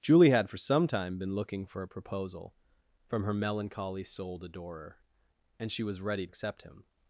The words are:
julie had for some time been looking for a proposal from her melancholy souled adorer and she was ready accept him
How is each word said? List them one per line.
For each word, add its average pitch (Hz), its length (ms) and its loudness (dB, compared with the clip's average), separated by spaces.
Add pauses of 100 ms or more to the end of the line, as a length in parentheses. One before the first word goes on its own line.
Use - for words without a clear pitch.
julie 160 300 10
had 110 180 4
for 110 80 -10
some 156 300 2
time 92 320 -2
been 95 160 -4
looking 98 320 -4
for 95 160 -8
a 92 40 -8
proposal 92 680 -8 (520)
from 110 160 -2
her 104 100 0
melancholy 104 720 -4
souled 92 400 -8
adorer 85 540 -12 (640)
and 110 120 -4
she - 120 -4
was 101 180 -4
ready 101 240 -2
accept - 380 -8
him - 220 -20 (240)